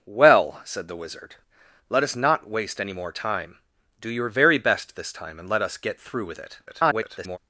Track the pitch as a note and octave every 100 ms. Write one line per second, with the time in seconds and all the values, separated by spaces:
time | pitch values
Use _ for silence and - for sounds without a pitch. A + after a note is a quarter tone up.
0 | - G#2 D3+ A2+ D2+ - - - E2+ E2+
1 | E2 - - - _ _ _ _ _ B2
2 | C#3 A#2+ C#3 D#3+ G#2 A2 G2+ - G2 F#2
3 | F2 - A2 G2 D#2 - _ _ _ _
4 | A2 A#2+ A#2+ G#2+ D#3 D3 A#2 G2+ - -
5 | E2 - E2 D#2+ F#2 G#2+ F#2+ - A2 -
6 | - B2 F#2 D#2+ - - - - E3 A2
7 | - - F#2 F2+